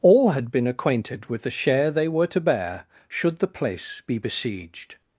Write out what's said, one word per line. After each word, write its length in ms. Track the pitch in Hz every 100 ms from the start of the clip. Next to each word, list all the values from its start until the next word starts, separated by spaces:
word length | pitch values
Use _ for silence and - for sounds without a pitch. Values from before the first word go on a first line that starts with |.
All 280 | 180 240 247
had 180 | 139 120
been 160 | 131
acquainted 600 | 123 123 151 123 - 117 -
with 160 | 117
the 80 | 131
share 420 | - - 135 151
they 160 | 156 160
were 200 | 160 170
to 120 | 180
bear 460 | 165 117 87 90 - _ _
should 300 | - 170 165
the 80 | 185
place 540 | - 127 92 - -
be 140 | - 117
besieged. 800 | 107 - 120 98 85 - - - _